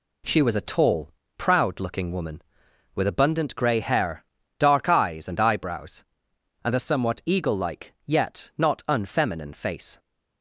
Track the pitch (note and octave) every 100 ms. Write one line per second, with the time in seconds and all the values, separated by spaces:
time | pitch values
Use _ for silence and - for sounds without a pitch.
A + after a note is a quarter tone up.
0 | _ _ - D#3+ C3 G#2 - - C#3 E2+
1 | D2+ _ _ - - F3+ A2 - F#2+ -
2 | F2 F2+ E2 D#2 _ _ _ _ _ -
3 | F#2+ F#2 C#3+ D#3+ D3+ - B2 A#2 A2+ A#2+
4 | F2+ D#2+ _ _ _ _ C#3+ C#3+ - E3
5 | G2 D#2+ D#2+ F2+ A2 G#2+ F#2 E2 D2 -
6 | _ _ _ _ _ _ A#2 B2+ - C#3
7 | A#2 A#2+ - F#3+ D3+ G2+ F2 D2+ - _
8 | - D3+ A#2 - - - D#3 - - C3+
9 | G2 - C#3+ E2 D2 - G#2+ E2+ - -
10 | _ _ _ _